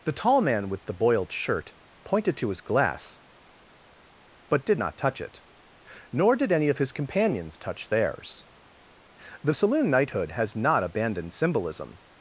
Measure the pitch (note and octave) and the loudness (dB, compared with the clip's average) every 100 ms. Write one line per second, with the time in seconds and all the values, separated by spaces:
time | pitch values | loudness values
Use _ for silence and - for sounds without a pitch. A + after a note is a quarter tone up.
0 | - C#3 A3 C#4 E3+ A2 G2 F#2+ - F#2 | -4 -2 2 4 4 0 -2 -6 -6 0
1 | A2+ A2+ F2+ - - F#2+ - - - - | 2 2 0 -6 -2 -2 -4 -20 -20 -20
2 | - G#3 G#3 C#3+ A2+ F#2+ - A#2+ A2+ B1+ | -2 0 0 -2 -4 -4 0 2 2 0
3 | - - - - - - - - - - | -10 -12 -20 -20 -20 -20 -20 -20 -20 -20
4 | - - - - - C#3+ - F3 F2+ - | -20 -20 -20 -20 -2 0 2 0 0 0
5 | C#3 - - - - - - - - - | -2 -2 -12 -12 -20 -20 -20 -20 -20 -20
6 | - B2+ G3+ B3 C4 E3 D3 C#3 C3+ - | -6 2 2 4 2 2 2 2 -2 -2
7 | C#3 F#3+ G#3+ A2+ D#2+ - - F2+ - G#2+ | -2 0 2 0 -6 -10 -10 -8 -2 0
8 | F#2 - - - - - - - - - | 0 -2 -12 -14 -16 -20 -20 -20 -20 -20
9 | - - - - C#3+ D#3 G#3 D4+ A#3 C3 | -20 -20 -20 -4 -2 2 2 4 4 4
10 | C#3 - - F2 A2 A2 B2+ D3 F2+ G#2+ | 2 -2 -2 -2 -2 0 2 2 2 -2
11 | A2+ F2+ E2 - E3 C3+ E2+ D#2 B1+ - | -2 -2 -6 -2 0 0 -4 -8 -12 -16
12 | - - | -20 -20